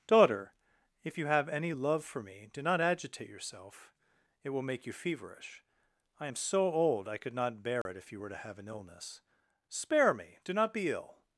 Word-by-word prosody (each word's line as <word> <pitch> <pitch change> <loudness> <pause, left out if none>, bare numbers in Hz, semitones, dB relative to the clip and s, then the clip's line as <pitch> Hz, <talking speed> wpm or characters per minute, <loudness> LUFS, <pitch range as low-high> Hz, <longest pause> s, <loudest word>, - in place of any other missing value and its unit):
Daughter, 175 - +7 0.5
if 160 0 -8
you 160 -3 -2
have 150 0 +4
any 160 +2 -2
love 150 +2 0
for 140 -5 -8
me, 100 +2 -17
do 140 - -9
not 175 +3 +3
agitate 175 +1 0
yourself, - - -12 0.5
it 140 - -6
will 135 -1 -2
make 130 -1 -5
you - - -8
feverish. 165 -7 -7 0.6
I 150 - -6
am 135 -4 -6
so 190 +7 +2
old, 160 - +2
I 105 - -4
could 120 - -9
not 125 -4 -2
bear 120 -3 -2
it 95 - -11
if 95 - -16
you 105 -3 -12
were 105 0 -10
to 95 - -9
have 105 -1 -12
an 100 +1 -15
illness. 95 -6 -12 0.5
Spare 300 -3 +5
me! - - -15
do 180 - -4
not 220 +1 +3
be 210 -5 0
ill!" - - -7
140 Hz, 205 wpm, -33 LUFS, 105-170 Hz, 0.6 s, Daughter